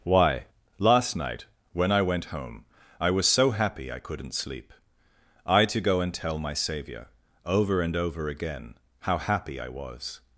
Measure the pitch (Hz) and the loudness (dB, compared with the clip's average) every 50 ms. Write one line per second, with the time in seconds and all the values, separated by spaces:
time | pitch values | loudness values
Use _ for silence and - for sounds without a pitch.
0 | _ 90 92 92 90 78 67 62 - _ _ _ _ _ _ - 98 110 120 127 | _ 6 6 8 8 6 4 -2 -10 _ _ _ _ _ _ 2 4 6 6 6
1 | - - - - 73 62 60 - - _ _ _ _ _ _ 87 90 92 104 101 | 4 0 -6 -6 -6 -6 -6 -10 -12 _ _ _ _ _ _ 0 2 4 4 2
2 | 98 90 87 87 80 - - 73 65 58 57 55 - _ _ _ - _ - _ | 2 2 0 -2 -4 -6 -8 -8 -8 -10 -12 -16 -18 _ _ _ -20 _ -8 _
3 | 87 90 92 95 92 - - - 131 135 110 101 110 101 - - 65 64 62 65 | 0 2 2 2 2 2 4 4 4 2 2 0 -2 -2 -2 -8 -10 -10 -10 -10
4 | - - 80 - - 65 - - - 69 67 60 - _ - _ _ _ _ _ | -8 -8 -8 -8 -8 -8 -8 -8 -8 -8 -10 -10 -12 _ -20 _ _ _ _ _
5 | _ _ _ _ _ _ _ _ _ - 92 104 110 104 - 117 90 101 92 90 | _ _ _ _ _ _ _ _ _ 2 4 4 4 4 0 0 2 2 2 2
6 | 90 90 87 - - 80 80 78 78 73 73 - - - 80 76 67 - 62 55 | 0 -2 -4 -6 -6 -4 -4 -4 -4 -4 -4 -4 -4 -4 -6 -8 -8 -10 -14 -16
7 | 57 - _ _ _ _ _ _ _ 87 92 104 107 95 98 90 85 85 82 85 | -16 -20 _ _ _ _ _ _ _ 0 2 2 4 4 2 2 2 0 0 0
8 | 87 87 73 80 78 76 73 - 85 80 73 65 58 57 57 _ _ _ _ _ | -2 -2 -4 -4 -6 -6 -4 -4 -6 -6 -6 -8 -12 -16 -18 _ _ _ _ _
9 | - 98 90 82 - - 104 92 - - 69 64 60 62 64 67 69 64 62 64 | -2 -2 -2 0 0 0 -2 -2 -2 -8 -10 -8 -10 -8 -8 -10 -10 -10 -10 -10
10 | - - - - _ _ _ | -12 -12 -12 -14 _ _ _